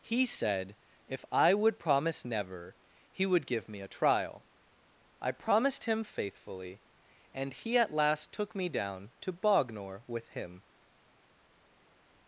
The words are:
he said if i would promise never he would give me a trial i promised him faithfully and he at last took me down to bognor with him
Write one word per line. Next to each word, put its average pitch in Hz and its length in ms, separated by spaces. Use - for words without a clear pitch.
he 247 240
said 98 500
if 131 240
i 156 220
would 208 260
promise 156 460
never 92 500
he 185 160
would 175 200
give 113 220
me 101 140
a 98 120
trial 104 520
i 131 120
promised 226 520
him 220 200
faithfully 98 800
and 135 180
he 226 240
at 240 160
last 151 400
took 208 240
me 185 140
down 101 440
to 190 100
bognor 117 760
with 117 240
him 95 360